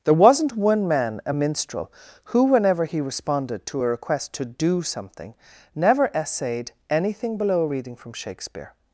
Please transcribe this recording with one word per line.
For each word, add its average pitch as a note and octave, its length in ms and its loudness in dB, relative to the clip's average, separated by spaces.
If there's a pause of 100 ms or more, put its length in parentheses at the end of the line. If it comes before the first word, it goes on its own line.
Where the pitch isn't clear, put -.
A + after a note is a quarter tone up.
There D#3 100 4
wasn't B3 440 6
one G#3 300 2
man, A#2+ 380 0
a C#3+ 80 -4
minstrel, C#3+ 600 -4 (340)
who, B3 200 4
whenever G3 400 4
he D#3 160 -4
responded C3+ 640 -4
to C3+ 160 -4
a B2 60 0
request C3 460 -4
to C#3 100 -6
"do E3 380 0
something," G2 520 -10 (400)
never A#3+ 400 2
essayed B2 580 -4 (160)
anything G#3 480 -2
below G3 260 0
a D#3 60 0
reading C3 300 -6
from A#2 180 -18
Shakespeare. - 600 -12 (180)